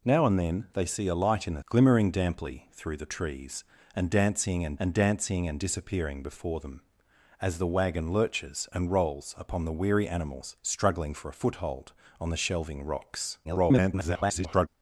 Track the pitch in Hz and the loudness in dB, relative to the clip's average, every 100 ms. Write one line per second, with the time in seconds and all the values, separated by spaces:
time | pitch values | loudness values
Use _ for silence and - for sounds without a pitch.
0 | 120 151 139 95 85 90 - - 90 - | 4 4 4 4 2 -2 -4 -4 -2 -2
1 | 98 85 98 110 - 76 - 117 131 117 | 0 2 2 0 -2 -6 2 6 8 8
2 | 101 95 90 85 76 65 _ - 80 76 | 4 2 0 0 -6 -10 _ -12 -8 -8
3 | 76 - 82 67 67 - - - _ - | -8 -6 -6 -6 -12 -14 -16 -20 _ -4
4 | 90 104 101 101 - 90 80 76 95 98 | 2 4 2 0 -2 -2 -2 -2 0 2
5 | 101 101 - 92 85 76 95 - - 95 | 2 2 -2 -2 -2 -2 -4 -6 -4 -4
6 | 78 69 71 - 90 80 71 69 _ _ | -2 -6 -10 -8 -6 -6 -8 -16 _ _
7 | _ _ _ _ 95 82 87 92 92 85 | _ _ _ _ -4 0 0 2 2 0
8 | 80 101 - - 69 71 - 90 87 95 | 0 0 0 -2 -8 -10 -6 -4 2 2
9 | 82 71 - - - 90 80 80 98 104 | 2 -2 -12 -14 -6 -4 -4 -2 2 2
10 | 101 87 76 67 - - - - 101 82 | 2 -2 -4 -8 -14 -10 -8 0 0 2
11 | 76 73 76 - 123 - 82 67 - _ | -4 -6 -10 -2 -2 -2 -6 -6 -12 _
12 | - _ 85 80 - 87 80 71 71 71 | -20 _ -4 -2 -2 -2 -4 -8 -4 -6
13 | - - - - 82 92 87 127 95 95 | -6 -10 -10 -10 -4 2 6 6 4 0
14 | 85 87 98 - 90 95 87 _ | -2 0 0 -2 2 2 2 _